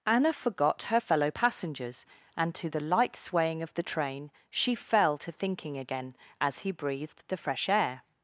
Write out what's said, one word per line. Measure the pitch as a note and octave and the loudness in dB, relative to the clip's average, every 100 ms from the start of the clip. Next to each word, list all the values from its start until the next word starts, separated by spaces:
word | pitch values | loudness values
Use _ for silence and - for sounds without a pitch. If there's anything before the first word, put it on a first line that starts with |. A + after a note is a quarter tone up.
Anna | - A#3+ D4+ | 4 4 4
forgot | - A#3+ - D3 - | 2 -4 2 2 2
her | - A3+ | 0 0
fellow | - D#3 D3 | 4 2 2
passengers, | - A#3+ - E3 C#3+ B2 B2+ - - _ | 2 0 0 -8 -6 -8 -8 -16 -20 _
and | - E3 | -2 -2
to | - E3 | -2 -2
the | D#3 | -2
light | D3+ F#3 B3 | 2 2 2
swaying | - - F3 E3 D#3+ | -2 -2 2 2 0
of | D#3+ | -4
the | - | -4
train | E3+ - C#3+ C3+ D3 _ _ | -2 -2 -2 -4 -10 _ _
she | - - | -2 0
fell | A#3+ - G#3+ E3+ D3 | 0 2 4 4 2
to | - | -6
thinking | - F#3+ F#3 D#3+ C#3 | -4 -4 -4 -6 -8
again, | C3 C3 B2+ - - _ | -6 -6 -8 -14 -20 _
as | C#3+ - | -2 0
he | G3 | -6
breathed | F3 C#3+ C#3 D3+ - - | -2 -4 -4 -8 -12 -8
the | F#3 | -4
fresh | - C3+ - | -2 -2 2
air. | G#3 D3 B2+ _ _ | 2 2 -4 _ _